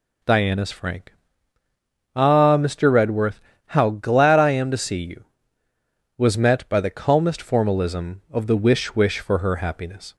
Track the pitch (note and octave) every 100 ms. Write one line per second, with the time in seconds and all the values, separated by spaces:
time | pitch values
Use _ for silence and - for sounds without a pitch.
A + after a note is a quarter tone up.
0 | _ _ - A2 G2 F#2+ G2+ - F#2 F#2
1 | - _ _ _ _ _ _ _ _ _
2 | _ - C3+ D3+ D3+ D3 C#3+ - D3 B2
3 | A2 G#2+ G#2+ - _ _ _ D#3 A2 G#2+
4 | A#2 B2 D3 D#3 D3+ C3+ C3 C3 - F#2
5 | F2 - _ _ _ _ _ _ _ _
6 | _ - A#2+ G#2+ A#2 B2 - G#2 G2 -
7 | - D3 E3+ D#3+ - A#2+ G#2 F#2+ F2 F2
8 | F2 F#2+ _ A#2+ A2 A2 A2+ B2 - A2
9 | G2+ - - F#2+ F#2+ F2+ F2+ E2+ E2+ G2+
10 | -